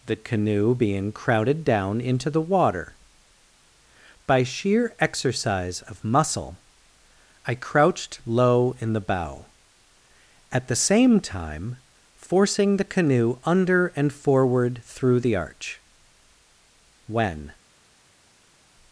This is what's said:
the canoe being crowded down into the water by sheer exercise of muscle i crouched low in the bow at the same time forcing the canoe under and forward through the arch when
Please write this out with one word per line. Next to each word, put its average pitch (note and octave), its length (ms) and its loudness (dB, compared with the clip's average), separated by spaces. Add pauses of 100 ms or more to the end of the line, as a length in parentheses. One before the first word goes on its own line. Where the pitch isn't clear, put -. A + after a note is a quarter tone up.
the A2 80 -2
canoe G#2+ 600 0
being G#2 380 -2
crowded B2+ 520 0
down G#2+ 360 0
into B2+ 300 -2
the D#3+ 100 0
water D#3 560 0 (1300)
by C3 180 4
sheer G#3 560 -2
exercise G2 800 -2
of - 220 -16
muscle A2 540 -2 (880)
i B2 80 -4
crouched - 680 0
low B2 540 2
in A2+ 140 -4
the A2 80 -2
bow F2+ 480 -6 (1040)
at C3 160 -4
the B2 80 -2
same A3+ 440 4
time F2 560 -8 (380)
forcing G3+ 600 0
the F#3+ 80 -2
canoe B2 600 0
under F3+ 440 2
and C#3+ 240 -2
forward B2+ 720 0
through B2 360 0
the A#2+ 160 0
arch - 460 -10 (1200)
when F2+ 460 -4 (1400)